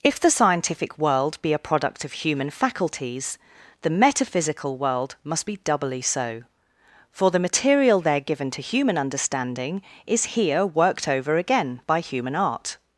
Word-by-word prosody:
If 280 +1 +4
the 345 - +6
scientific 175 - +2
world 150 0 +1
be 160 -2 +1
a 150 - 0
product 150 -2 -2
of 150 - -8
human 145 -3 -1
faculties, 150 - -3 0.5
the 165 - 0
metaphysical 175 - +2
world 130 -1 -2
must 160 +5 -3
be 210 0 -6
doubly 145 -8 -3
so; 120 -3 -2 0.7
for 190 -1 +2
the 180 - +2
material 250 +4 +4
there 150 -5 +1
given 140 -1 -4
to 140 - -7
human 225 - +1
understanding 135 +3 -3 0.3
is 230 +1 +1
here 200 -2 +2
worked 165 -3 +1
over 135 +3 0
again 170 - 0
by 160 0 +2
human 135 -3 -5
art. 195 - -2
155 Hz, 155 wpm, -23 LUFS, 135-190 Hz, 0.7 s, the